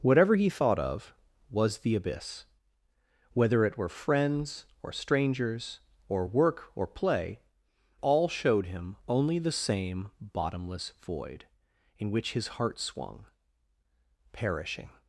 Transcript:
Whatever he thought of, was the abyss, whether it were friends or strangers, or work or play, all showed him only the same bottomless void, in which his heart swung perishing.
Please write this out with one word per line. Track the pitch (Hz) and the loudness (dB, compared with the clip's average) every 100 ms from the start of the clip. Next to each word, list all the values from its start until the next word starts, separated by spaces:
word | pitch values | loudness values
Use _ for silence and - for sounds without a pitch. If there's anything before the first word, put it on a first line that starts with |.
Whatever | 131 139 190 | 8 8 8
he | 208 202 | 6 4
thought | - 127 98 | 2 2 2
of, | 67 71 - _ _ _ _ | 0 -4 -10 _ _ _ _
was | 104 110 - | 0 0 0
the | 117 | -2
abyss, | 107 90 71 - - - _ _ _ _ _ _ _ _ | 0 -2 -6 -10 -16 -20 _ _ _ _ _ _ _ _
whether | - 113 117 | 2 4 6
it | 107 113 | 4 2
were | 90 | -6
friends | - - 143 143 147 147 - - _ | -4 2 2 4 0 -4 -10 -16 _
or | - | -12
strangers, | - - 139 139 131 117 117 - - _ _ _ | -10 0 2 2 0 -2 -4 -10 -16 _ _ _
or | 98 | -2
work | 90 117 165 160 - | 0 4 4 2 -14
or | - 92 | -6 -6
play, | - 190 117 - 110 _ _ _ _ _ _ | -2 0 0 -2 -10 _ _ _ _ _ _
all | 139 147 170 | 2 2 2
showed | - 143 107 90 | 0 2 2 0
him | 87 90 98 - | -8 -10 -12 -2
only | 123 147 170 | 0 2 0
the | 165 | -2
same | - - 101 92 92 98 _ | -2 -2 -2 -2 -6 -8 _
bottomless | 107 101 82 87 90 92 - _ | -8 -4 -4 -4 -8 -8 -10 _
void, | - 80 64 76 - _ _ _ _ _ | -8 -8 -8 -12 -18 _ _ _ _ _
in | 104 | -2
which | 110 - | -2 -2
his | 120 - | -4 -6
heart | - 120 - | -4 -4 -4
swung | - - 53 53 - _ _ _ _ _ _ _ _ _ _ | -10 -8 -10 -12 -20 _ _ _ _ _ _ _ _ _ _
perishing. | - 113 80 - - - - | -4 -2 -2 -6 -10 -12 -20